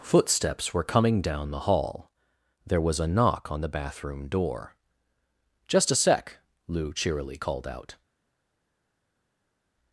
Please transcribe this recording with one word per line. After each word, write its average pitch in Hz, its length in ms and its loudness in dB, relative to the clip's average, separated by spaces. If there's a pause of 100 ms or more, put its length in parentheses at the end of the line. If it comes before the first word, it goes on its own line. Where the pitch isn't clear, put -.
Footsteps - 720 2
were 85 100 0
coming 113 380 4
down 73 300 -4
the 69 160 -4
hall. - 420 0 (560)
There 87 160 2
was 80 180 0
a 82 80 0
knock 104 440 2
on 76 100 -4
the 76 80 -4
bathroom 71 580 -8
door. 73 480 -4 (920)
"Just 185 240 2
a 135 40 4
sec," - 440 2 (280)
Lou 80 240 -2
cheerily 71 460 -4
called 67 320 -6
out. 62 280 -12 (2000)